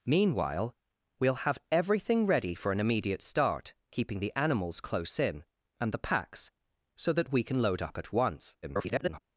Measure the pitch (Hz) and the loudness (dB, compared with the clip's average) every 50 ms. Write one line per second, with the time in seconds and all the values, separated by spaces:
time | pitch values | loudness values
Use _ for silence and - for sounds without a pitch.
0 | _ - 147 180 208 196 135 98 78 71 73 85 107 120 _ _ _ _ _ _ | _ 2 2 4 4 4 2 2 0 0 0 -2 -2 -4 _ _ _ _ _ _
1 | _ _ _ _ 127 131 127 - - 147 139 - _ _ 156 170 175 190 208 202 | _ _ _ _ 2 2 2 2 -2 -2 -2 -2 _ _ 2 2 4 4 0 0
2 | - - 233 226 220 196 170 131 98 90 87 - - 101 95 101 104 113 117 110 | 2 2 2 4 4 4 4 2 2 -2 -6 -2 -2 0 0 2 2 2 2 2
3 | 101 101 95 - - - - 151 143 110 80 65 - - _ _ _ _ - - | 0 0 -2 0 -2 -2 2 2 2 2 0 -4 -8 -14 _ _ _ _ -4 -4
4 | 120 - 113 98 98 104 - 135 143 160 143 104 90 87 85 - - - - 92 | -4 -2 -2 -4 -4 -2 -2 -2 0 2 2 0 0 -2 -4 -6 -6 -4 -4 -2
5 | 85 - - - 143 107 76 76 - _ _ _ _ _ _ _ 120 110 101 - | -2 -2 0 0 0 0 -2 -6 -14 _ _ _ _ _ _ _ -2 -2 -2 -4
6 | - - 185 117 80 _ - - - - _ _ _ _ _ _ _ _ _ - | -2 -2 -2 -2 -2 _ -8 -8 -8 -8 _ _ _ _ _ _ _ _ _ -4
7 | - 175 156 165 - - 135 127 113 - - 131 117 104 92 90 90 76 - - | -2 0 0 0 -2 2 0 0 0 2 0 0 2 2 0 0 -4 -6 -6 -10
8 | 82 - - 110 127 113 78 69 - - - _ - 73 69 - - 90 - - | -10 -2 0 0 0 0 -2 -4 -8 -8 -8 _ -12 -6 -6 -6 -4 -2 -4 -2
9 | - - 80 - _ _ _ | -2 -4 -6 -6 _ _ _